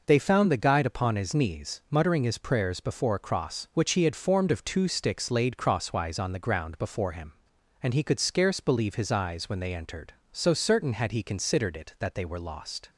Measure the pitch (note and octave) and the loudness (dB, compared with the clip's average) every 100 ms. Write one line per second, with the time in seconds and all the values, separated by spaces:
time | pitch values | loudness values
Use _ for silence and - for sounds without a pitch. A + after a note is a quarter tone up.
0 | - D3 - G3 G#3 C3 C#3 C#3+ B2+ - | 6 4 6 4 4 4 4 4 2 0
1 | A#2+ G#2+ F#2+ D3+ A#2 D2+ D2 - _ D3 | 0 0 0 0 0 -2 -10 -14 _ 0
2 | F3+ E3 A#2+ - - A#2+ F#2+ F2+ - - | 2 2 0 -2 0 0 0 -2 -6 -2
3 | B2 G2 - G2 D#2 - - - D#3+ F#3+ | -2 -2 -2 -2 -2 -10 -4 0 2 4
4 | D#3+ - - F#3+ F#3+ C3 - F#3+ F#3+ - | 2 0 2 2 2 0 0 0 0 0
5 | A#2+ F#2+ - A#2+ B2 A#2 - F#2 - G2 | -2 -4 -2 0 0 0 0 0 0 -4
6 | E2 E2 F#2 F#2 - G2 E2 E2 A2 - | -2 -4 -4 -4 0 0 -2 -6 -6 -2
7 | F#2+ E2 D#2 _ _ _ _ _ C3 C3 | -4 -4 -14 _ _ _ _ _ 0 0
8 | - C#3 - - F#3+ F#3 - B2 G#2+ - | 2 0 0 2 2 0 0 2 0 -2
9 | G#2 G#2+ F2+ E2+ - F#2+ F2+ F2 D#2+ E2 | -2 0 -2 -6 -6 -4 -4 -6 -8 -12
10 | - _ _ - F3 D#3 - A3 D3 G#2+ | -14 _ _ 0 2 2 2 2 2 -2
11 | A2+ A2+ - G2 - D#3+ G#2 D#2 - - | -2 -2 -4 -4 0 0 0 -6 -14 -8
12 | F#2+ - F2 F2 F2 D2+ - - - | -6 -4 -6 -6 -8 -10 -12 -14 -14